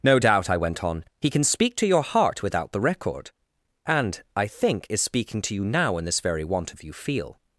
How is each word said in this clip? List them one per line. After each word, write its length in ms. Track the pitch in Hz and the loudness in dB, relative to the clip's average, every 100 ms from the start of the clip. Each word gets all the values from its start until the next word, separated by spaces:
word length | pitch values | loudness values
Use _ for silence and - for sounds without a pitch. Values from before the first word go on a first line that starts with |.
"No 160 | 135 131 | 6 6
doubt," 320 | 117 101 92 | 6 4 2
I 80 | 87 | 0
went 260 | 82 80 | 0 -2
on, 200 | 87 82 - _ | -4 -4 -10 _
"he 100 | 151 | 0
can 140 | 147 | 2
speak 320 | 143 - 233 - | 0 2 0 2
to 100 | 208 | 2
your 160 | 175 | 2
heart 380 | 143 233 135 - | 4 2 2 0
without 280 | 101 87 78 | -2 -2 -4
the 80 | 101 | 0
record, 520 | 131 185 - 65 - _ _ _ _ _ - | 0 0 -6 -6 -12 _ _ _ _ _ -2
and, 360 | 156 113 85 _ - | 0 0 -4 _ -4
I 120 | 104 | -4
think, 380 | - 233 107 - | 0 0 0 -4
is 120 | 107 | -4
speaking 400 | - 127 110 110 | -2 -2 -2 -6
to 120 | - 98 | -4 -4
you 80 | |
now 340 | 101 151 151 85 | -2 0 0 -2
in 80 | 85 | -2
this 140 | - | -2
very 240 | 92 80 | -2 -4
want 300 | 78 92 85 | -2 -4 -4
of 100 | - | -12
you 100 | 78 | -16
feel. 460 | - - 135 69 - _ | -10 -6 -6 -6 -14 _